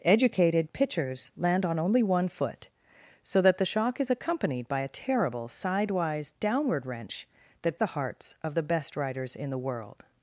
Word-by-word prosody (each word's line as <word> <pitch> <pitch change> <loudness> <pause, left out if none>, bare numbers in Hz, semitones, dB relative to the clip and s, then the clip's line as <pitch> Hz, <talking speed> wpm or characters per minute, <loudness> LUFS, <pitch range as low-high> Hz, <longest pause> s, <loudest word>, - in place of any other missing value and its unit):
Educated 175 -6 +4
"pitchers" 145 - +2
land 175 +2 +2
on 165 -2 0
only 195 +10 +3
one 185 -4 +3
foot, 180 0 -5 0.5
so 195 - +2
that 190 0 +6
the 190 - +3
shock 220 +7 0
is 275 -2 +3
accompanied 245 - -1
by 135 +1 -1
a 135 - -3
terrible 135 - -1
sidewise, 180 - -1
downward 210 - 0
wrench 115 -5 -8 0.3
that - - -1
the - - 0
hearts - - -4
of 155 -2 -5
the 165 - +1
best 160 -1 -2
riders 130 -3 -4
in 140 0 -6
the 130 - -3
world. 120 -5 -7
170 Hz, 170 wpm, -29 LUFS, 135-200 Hz, 0.5 s, that